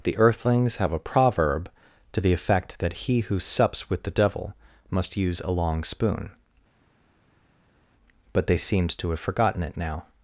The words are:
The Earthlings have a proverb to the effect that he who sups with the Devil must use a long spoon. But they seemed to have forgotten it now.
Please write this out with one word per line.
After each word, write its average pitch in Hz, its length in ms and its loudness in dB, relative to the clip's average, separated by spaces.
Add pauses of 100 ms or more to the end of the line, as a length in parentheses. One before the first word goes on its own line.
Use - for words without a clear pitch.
The - 140 -2
Earthlings 120 600 2
have 90 140 0
a 82 80 -2
proverb 87 680 2 (420)
to - 100 -2
the 92 120 4
effect - 460 0
that 85 140 -2
he 123 280 -2
who 101 180 -2
sups - 500 0
with - 160 -4
the 98 60 -4
Devil 98 440 0 (360)
must 90 260 -2
use 90 240 -2
a 90 100 -4
long 82 340 0
spoon. - 460 -2 (2000)
But 90 140 0
they 90 120 4
seemed 90 400 2
to 87 120 -4
have 82 100 -2
forgotten 101 420 0
it - 140 -8
now. 80 300 -6 (180)